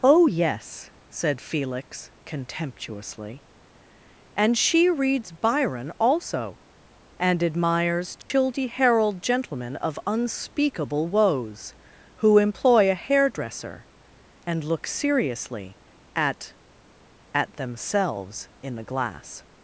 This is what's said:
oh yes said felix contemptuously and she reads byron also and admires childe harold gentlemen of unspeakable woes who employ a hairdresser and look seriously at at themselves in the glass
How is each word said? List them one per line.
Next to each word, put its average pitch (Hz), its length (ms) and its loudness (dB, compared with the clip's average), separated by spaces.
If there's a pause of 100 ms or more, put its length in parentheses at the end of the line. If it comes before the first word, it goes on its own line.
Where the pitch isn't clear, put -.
oh 311 220 8
yes 160 640 0 (200)
said 143 320 -2
felix 131 680 -6 (140)
contemptuously 123 1160 -10 (920)
and 226 240 2
she 339 320 4
reads 269 440 0
byron 170 680 0
also 170 640 0 (580)
and 180 240 2
admires 170 720 0
childe 262 540 -2
harold 220 520 2
gentlemen 139 540 -4
of - 320 -4
unspeakable 208 1040 -2
woes 147 680 0 (420)
who 214 200 6
employ 208 520 6
a 185 120 -2
hairdresser 254 840 -2 (580)
and 165 180 -2
look 156 240 -2
seriously 127 920 -2 (380)
at 151 380 -2 (800)
at - 240 0
themselves 120 920 -4 (140)
in 127 140 -8
the 113 100 -10
glass 123 580 -6 (200)